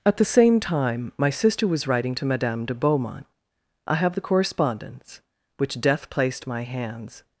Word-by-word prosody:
At 205 +1 +3
the 220 - +4
same 230 +1 +6
time 125 - -2
my 145 +1 +2
sister 220 +8 +2
was 160 -5 -1
writing 125 -1 0
to 130 - -4
Madame 125 -4 -1
de 130 - -4
Beaumont. 130 -2 -1 0.6
I 155 - 0
have 180 +2 0
the 195 - -3
correspondence, 160 - -2 0.4
which 135 -2 -3
death 140 +4 +1
placed 130 -1 -2
my 120 -2 -5
hands. 115 -3 -9
135 Hz, 170 wpm, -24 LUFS, 120-180 Hz, 0.6 s, same